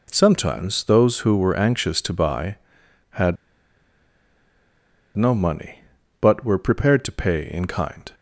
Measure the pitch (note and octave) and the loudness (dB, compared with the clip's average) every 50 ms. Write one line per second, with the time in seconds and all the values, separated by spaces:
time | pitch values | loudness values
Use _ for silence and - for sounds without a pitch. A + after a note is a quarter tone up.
0 | _ - - - F#3+ G#3+ F#3+ - - E2+ A#1 - E2+ G2 - - - - G#2+ A2+ | _ -8 0 2 4 4 4 2 0 -4 -4 -4 -8 -6 -8 -6 0 2 4 4
1 | B2 B2 A#2 - - A2+ G#2 G2 F#2 F#2 - - G2+ A2+ A#2+ - - E2+ E2 - | 4 4 0 0 0 0 2 2 2 0 0 0 0 0 0 -2 -4 -4 -4 -4
2 | - - F2+ - E2 D2+ C2+ A#1 D#2 G2 G2+ _ _ _ _ _ _ _ _ _ | -6 -6 -2 0 0 0 0 -4 -6 -8 -10 _ _ _ _ _ _ _ _ _
3 | _ _ - - F#2+ F2+ F2 - _ _ _ _ _ _ _ _ _ _ _ _ | _ _ -4 0 0 0 0 -2 _ _ _ _ _ _ _ _ _ _ _ _
4 | _ _ _ _ _ _ _ _ _ _ _ _ _ _ _ _ _ _ _ _ | _ _ _ _ _ _ _ _ _ _ _ _ _ _ _ _ _ _ _ _
5 | _ _ _ G2+ A2 B2+ B2 G#2+ F2+ E2+ D2+ - - - - - _ _ _ _ | _ _ _ 0 0 0 2 2 0 -2 -2 -4 -10 -16 -18 -20 _ _ _ _
6 | _ _ _ _ - G#2+ G#2 - - A2+ G2 F#2 - - A#2 - - C#3+ C#3+ C3 | _ _ _ _ 4 4 4 2 0 -2 -2 0 0 -2 -2 2 2 2 2 2
7 | - - - - - F#2+ E2+ D#2 - - - E2+ F2+ F2 - - D#2+ C#2 - E2 | 0 -4 -8 -4 -2 -2 -2 -2 -4 -6 -6 -6 -6 -4 -4 -4 -6 -6 -6 -16
8 | - - - _ | -20 -20 -20 _